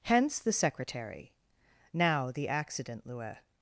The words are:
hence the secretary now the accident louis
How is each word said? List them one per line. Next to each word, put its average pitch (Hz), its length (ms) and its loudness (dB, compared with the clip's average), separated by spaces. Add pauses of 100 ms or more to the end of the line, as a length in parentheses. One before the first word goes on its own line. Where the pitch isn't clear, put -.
hence 247 360 4
the 226 120 0
secretary 120 800 -4 (580)
now 156 380 4
the 143 180 -4
accident 135 580 -4
louis 117 300 -8 (260)